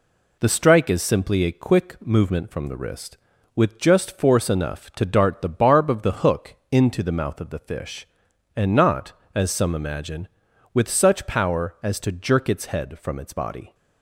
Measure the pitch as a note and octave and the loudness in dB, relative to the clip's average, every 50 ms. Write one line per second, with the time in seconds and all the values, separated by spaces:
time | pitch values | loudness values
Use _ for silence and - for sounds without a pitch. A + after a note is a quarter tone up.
0 | _ _ _ _ _ _ _ _ - A2+ - - - D#3+ E3 E3+ - - F#2 F2 | _ _ _ _ _ _ _ _ -2 -2 0 2 6 6 6 6 4 2 -2 -2
1 | - - A#2 G2 F#2 - G#2 F#2+ F2+ E2+ - _ - - F#3 F3+ - - - _ | 0 0 0 0 0 0 0 0 0 0 -2 _ 0 2 2 2 2 -2 -20 _
2 | - - A2 A2 G#2 F2+ F#2+ F2 D#2+ - - E2 D2 C#2 C2+ B1+ C2 G#1+ - - | -4 0 2 2 2 2 0 -4 -4 -6 -10 -8 -8 -8 -8 -8 -8 -10 -10 -12
3 | - - - _ _ _ _ _ _ _ _ - A2+ G#2 - _ - D#3+ F3+ F#3 | -14 -18 -20 _ _ _ _ _ _ _ _ 0 0 0 0 _ 4 4 4 4
4 | - - - _ - C3+ B2+ A#2 - - G#2 F#2 E2+ A#1+ G1+ - - - _ - | 2 -6 -6 _ 2 4 4 4 2 0 -2 -2 -2 -4 -6 -12 -16 -20 _ -4
5 | G#2+ F2+ G2 A2 G2 F#2+ E2 - - E2 D#2+ _ A#2 B2 C#3+ D3+ D3+ D3+ B2+ G#2+ | -4 0 2 2 2 2 0 -4 -8 -8 -2 _ 4 4 4 4 2 0 -4 -2
6 | - G2 - - - D3+ E2 - _ - - _ _ _ - C3 B2+ B2 - - | -2 -4 -2 2 0 0 0 0 _ -20 -20 _ _ _ 2 2 4 2 0 -2
7 | F#2+ F2 E2+ E2 D2+ C#2+ - - F2 D#2 D2+ D2+ _ _ F2 - - - - - | -4 -2 -2 -4 -4 -6 -8 -10 -12 -12 -12 -14 _ _ -10 -10 -10 -14 -16 -18
8 | - _ _ _ _ _ _ _ _ _ _ A#2 G2+ F#2+ G2+ C3+ F3 D#3+ D#2+ C2 | -20 _ _ _ _ _ _ _ _ _ _ -2 0 2 2 4 4 2 0 -2
9 | - - _ _ _ _ _ G#2+ F#2+ F#2 - - G2 E2+ E2+ D#2 D2+ D2 D2 D2 | -8 -16 _ _ _ _ _ -2 -2 -2 0 -2 -2 -2 -2 -4 -6 -6 -8 -8
10 | D2+ E2 D#2 D#2+ F2+ - _ _ _ _ _ _ _ _ _ B2 A2 - - - | -10 -10 -12 -12 -12 -14 _ _ _ _ _ _ _ _ _ -2 -2 0 0 2
11 | - F#3+ G3 - - - - A2+ G2 F2+ F2 E2 E2+ E2+ _ _ - G#2 G2 - | 4 4 2 2 -6 -6 -4 -2 -2 0 -2 -2 -4 -6 _ _ -6 -6 -6 -4
12 | - G#2+ F#2 F2 - - C3 C3 - - G2+ - - - - E2+ C2+ C2 D#2 - | -6 -8 -8 -8 -2 0 0 0 2 -2 -4 -4 -6 -8 -6 -6 -6 -8 -14 -12
13 | - - C#2+ C2+ C2+ - - - C2 G#1+ - B1 - - _ _ _ _ _ _ | -10 -10 -8 -8 -12 -10 -8 -8 -8 -8 -8 -14 -16 -18 _ _ _ _ _ _